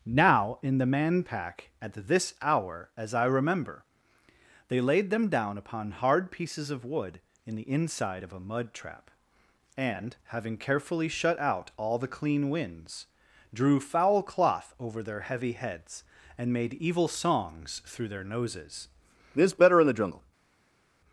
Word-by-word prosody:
"Now, 125 +8 +6
in 135 -1 +1
the 130 - +2
Man 155 +7 +2
Pack, - - -8
at 105 -2 -12
this 185 +1 +2
hour, 95 - 0
as 110 +1 -8
I 120 0 +3
remember, 135 +5 0 0.9
they 125 - +1
laid 145 +11 +3
them 220 +2 +2
down 110 - -1
upon 105 +1 -8
hard 135 - +2
pieces 155 -3 -7
of 130 -4 -7
wood 95 - -5 0.3
in 110 -1 -8
the 110 +4 -11
inside 135 - -2
of 95 - -14
a 95 - -14
mud 115 +4 -7
trap, - - -14 0.7
and, 120 -3 -4
having 115 -1 -6
carefully 145 +4 -1
shut 165 +1 +1
out 145 - -1
all 110 +2 -1
the 135 +2 -5
clean 145 0 -1
winds, 85 - -6 0.5
drew 135 +4 +4
foul 175 +8 +3
cloth 185 -2 0
over 115 -3 -8
their 105 -1 -8
heavy 125 +2 -4
heads 120 - -9 0.3
and 120 0 -2
made 120 +1 -2
evil 170 +2 0
songs 85 - -2
through 115 -2 -7
their 100 -2 -9
noses. 115 +3 -7 0.5
This 190 -1 +5
better 180 -1 +9
in 160 - +8
the 135 - +4
Jungle." 105 -6 -4
130 Hz, 155 wpm, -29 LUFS, 110-160 Hz, 0.9 s, better